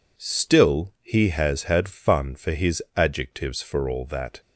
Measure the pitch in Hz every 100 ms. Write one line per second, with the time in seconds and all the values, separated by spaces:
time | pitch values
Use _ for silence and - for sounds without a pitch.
0 | _ _ - - - 156 90 71 90 _
1 | - 110 104 78 76 69 - 85 98 -
2 | - 82 69 65 - 78 90 80 - -
3 | 82 73 64 - 69 62 - 69 67 64
4 | 65 69 62 - _